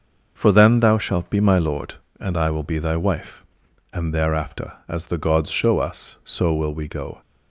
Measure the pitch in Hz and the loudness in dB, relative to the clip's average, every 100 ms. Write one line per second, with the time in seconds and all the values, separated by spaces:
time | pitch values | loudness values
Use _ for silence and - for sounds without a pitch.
0 | _ _ _ - 107 101 110 120 113 107 | _ _ _ 0 4 6 6 6 4 2
1 | - 90 87 101 104 92 80 73 - - | 0 -2 0 2 4 4 2 -2 -8 -14
2 | _ _ 98 85 80 78 76 80 80 82 | _ _ -4 0 0 -2 -2 -2 0 0
3 | 95 78 - - _ _ _ _ _ 90 | 0 -2 -6 -20 _ _ _ _ _ -4
4 | 82 78 80 78 71 - - - - 82 | -2 0 0 0 -4 -10 -12 -12 -8 -8
5 | - 85 82 80 78 - 117 90 71 - | -4 -4 2 0 0 -2 0 0 -2 -6
6 | - - - - 87 80 76 76 76 78 | -12 -16 -12 -2 0 0 -2 -4 -8 -8
7 | 71 - _ _ _ | -8 -12 _ _ _